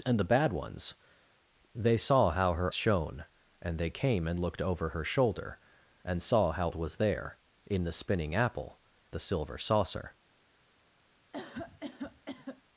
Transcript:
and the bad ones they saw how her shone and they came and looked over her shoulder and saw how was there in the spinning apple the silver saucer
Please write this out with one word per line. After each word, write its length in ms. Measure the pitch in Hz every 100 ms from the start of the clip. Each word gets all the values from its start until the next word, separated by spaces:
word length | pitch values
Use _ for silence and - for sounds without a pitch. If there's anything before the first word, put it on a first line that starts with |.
and 140 | - 117
the 60 |
bad 260 | 90 120 151
ones 440 | 82 55 50 - - _ _ _ _ _ _ _
they 220 | 117 110 113
saw 340 | - 135 98
how 220 | 82 92
her 220 | 85 90
shone 500 | - 113 95 76 - - _ _ _
and 160 | 85 82
they 120 | 85
came 380 | - 139 104 80
and 100 | 87
looked 240 | 87 -
over 280 | 82 85 80
her 140 | 82
shoulder 540 | 80 - 123 87 - - _ _ _ _
and 180 | - 90
saw 300 | - 113 87
how 180 | 82 85
was 220 | 80 80 -
there 420 | 107 69 - - _ _ -
in 160 | 98
the 100 | 85
spinning 420 | - - 95 78
apple 440 | 87 123 - 64 - _ _ _
the 60 | -
silver 400 | - 90 76 64
saucer 560 | - 107 92 - - - _ _ _ _ _ _ _ _ _ _ _ 302 330 247 339 - 302 - 277 - - 269 - - _